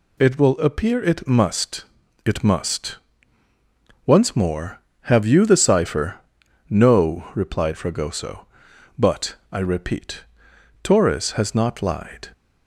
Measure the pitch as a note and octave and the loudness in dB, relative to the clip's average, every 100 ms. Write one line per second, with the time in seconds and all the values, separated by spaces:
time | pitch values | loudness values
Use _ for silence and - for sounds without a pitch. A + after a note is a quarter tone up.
0 | _ _ C3 C3+ C#3 C3+ D#3 - A3 A#3+ | _ _ 0 2 0 2 -2 -2 -4 -2
1 | E3+ E3 - B2 F#2 - - - - _ | -2 -2 0 2 2 -2 -10 -12 -18 _
2 | _ _ - - A2 F2 - - - - | _ _ -6 -2 0 0 -4 -8 -10 -16
3 | _ _ _ _ _ _ _ _ _ _ | _ _ _ _ _ _ _ _ _ _
4 | - D#3+ A#3+ - F2+ D#2 D#2+ - _ _ | 4 4 4 -2 -2 -4 -10 -16 _ _
5 | - A#2+ G#2+ D#3 A3 F#3 - F#2 E2 D#2 | 0 2 4 4 4 4 4 2 0 -4
6 | D#2+ - _ _ _ _ _ G#2 A#2+ A2+ | -6 -10 _ _ _ _ _ 4 6 6
7 | E2 E2+ - A2 F#2 - D#2+ D#2 F2+ D#2+ | 2 -4 -10 -6 -6 -2 -4 -4 -8 -6
8 | D2 - - G1+ _ _ _ _ _ - | -8 -8 -12 -14 _ _ _ _ _ 0
9 | G2+ - - - _ G2 F#2 F2+ - - | 0 0 -10 -12 _ -6 -4 -4 -4 -8
10 | - - - _ _ _ _ _ - G3+ | -8 -18 -20 _ _ _ _ _ 0 2
11 | D#3 C#2+ - - G#2 A2+ A#2 - F#2+ D#2 | 2 -2 -6 -4 -4 -2 -4 -4 -6 -6
12 | - - - _ _ _ | -12 -20 -20 _ _ _